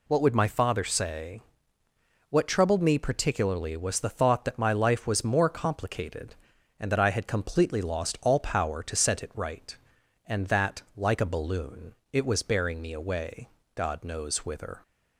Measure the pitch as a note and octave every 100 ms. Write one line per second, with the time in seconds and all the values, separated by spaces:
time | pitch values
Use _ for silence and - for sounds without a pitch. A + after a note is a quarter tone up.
0 | _ D3 D3 A#2 G#2 - B2 G#2+ F2+ -
1 | F2 D#2 E2 G#2 _ _ _ _ _ _
2 | _ _ _ D3+ - - F#3 G3+ E3 D3
3 | - - D3+ - G2 F2+ E2 D#2+ F#2 -
4 | A2+ - B2+ A#2+ - - A2 G#2+ A2+ A#2
5 | - G#2+ A2+ C3+ E3 - E3 - F#2 -
6 | D#2+ - - - _ _ _ _ G#2 G2+
7 | G2+ G#2 - A2+ - - D#3 A2+ E2+ E2
8 | - - - C#3 - G2+ D#2 D#2 - -
9 | - G2+ - - E2 D#2+ - - _ _
10 | _ _ - G#2 F#2+ G#2 G2 - _ -
11 | G2 A2+ G2 E2+ D#2+ F#2 D2+ - E2 _
12 | _ C3+ C3+ G2+ - G2+ F2 E2 E2 D#2
13 | F2 F2+ D#2+ - C3 _ _ - E2+ D2+
14 | E2+ D#2+ D2+ - - D2+ - - _ _
15 | _